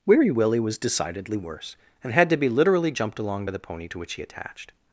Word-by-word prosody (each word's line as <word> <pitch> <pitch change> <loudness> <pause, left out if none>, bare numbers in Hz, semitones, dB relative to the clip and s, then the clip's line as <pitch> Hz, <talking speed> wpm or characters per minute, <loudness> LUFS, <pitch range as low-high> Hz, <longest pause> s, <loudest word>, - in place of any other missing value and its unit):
Weary 295 -9 +6
Willie 115 -1 +2
was 110 -1 -2
decidedly 105 -4 -3
worse 80 -6 -11 0.3
and - - -7
had 175 0 +6
to 165 - +3
be 140 -3 +1
literally 170 +6 +3
jumped 110 -5 -5
along 100 -2 -5
by 95 - -5
the 95 - -8
pony 85 0 -12
to 90 - -11
which 85 - -9
he - - -10
attached. - - -13
110 Hz, 230 wpm, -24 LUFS, 100-140 Hz, 0.3 s, Weary